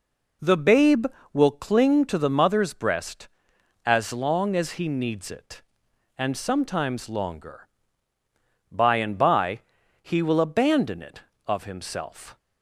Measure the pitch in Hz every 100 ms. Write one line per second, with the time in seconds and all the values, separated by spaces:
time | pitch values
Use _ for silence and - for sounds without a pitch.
0 | _ _ _ _ 156 180 147 254 294 285
1 | 254 - _ 143 143 143 - 214 269 294
2 | 277 180 143 139 175 214 185 - 113 85
3 | - - - _ _ _ _ _ 117 117
4 | 110 120 135 170 202 185 165 - 165 135
5 | 123 107 - - _ - _ _ _ _
6 | _ - 131 131 - 277 269 180 139 123
7 | - 110 92 78 76 69 _ _ _ _
8 | _ _ _ _ _ _ _ 95 117 117
9 | 107 101 151 139 90 110 _ _ _ _
10 | - 170 160 160 160 156 269 311 135 87
11 | 73 - _ _ - 101 101 92 - 92
12 | 76 - - - _ _